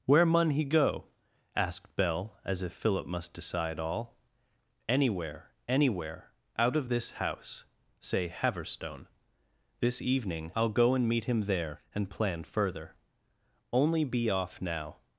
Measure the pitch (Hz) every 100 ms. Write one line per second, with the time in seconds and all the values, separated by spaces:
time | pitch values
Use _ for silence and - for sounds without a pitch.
0 | - 147 170 170 165 143 143 156 127 82
1 | - _ _ _ _ - 87 - - -
2 | 90 82 107 - - 92 90 - 113 95
3 | 76 87 - - - 87 82 80 80 92
4 | 120 _ _ _ _ _ _ _ - 135
5 | 135 92 80 76 - _ - 135 143 92
6 | 78 85 - _ _ - 120 147 123 120
7 | - - 90 76 - - - _ _ _
8 | - 101 87 - 127 95 98 - 80 71
9 | - _ _ _ _ _ _ _ 123 123
10 | 120 131 104 82 82 113 113 107 120 131
11 | 117 117 117 117 101 92 80 76 _ 107
12 | 101 - 104 85 80 - 98 90 78 _
13 | _ _ _ _ _ _ _ 123 151 165
14 | 143 120 117 95 90 - 90 80 76 -
15 | _